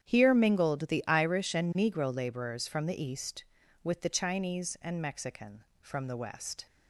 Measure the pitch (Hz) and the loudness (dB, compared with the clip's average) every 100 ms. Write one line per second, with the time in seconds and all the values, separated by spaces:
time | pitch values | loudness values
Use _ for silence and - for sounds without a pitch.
0 | - 240 254 254 220 202 165 147 156 160 | 2 6 8 8 6 4 2 2 0 -2
1 | - 160 160 185 185 170 170 170 214 170 | 2 2 4 0 0 0 0 2 2 2
2 | 135 127 123 123 120 117 - 156 156 - | -2 -2 -4 -4 -6 -6 -6 -4 -4 -4
3 | 143 135 - - - _ _ _ 165 175 | -6 -6 -10 -12 -20 _ _ _ -6 -2
4 | 170 - 180 190 185 180 175 - 165 170 | -2 -2 -2 -2 -2 -4 -6 -8 -6 -4
5 | 151 - 127 - 107 104 - _ - 139 | -4 -6 -10 -10 -14 -16 -20 _ -8 -6
6 | 131 120 113 - - - - _ | -4 -6 -8 -8 -12 -12 -16 _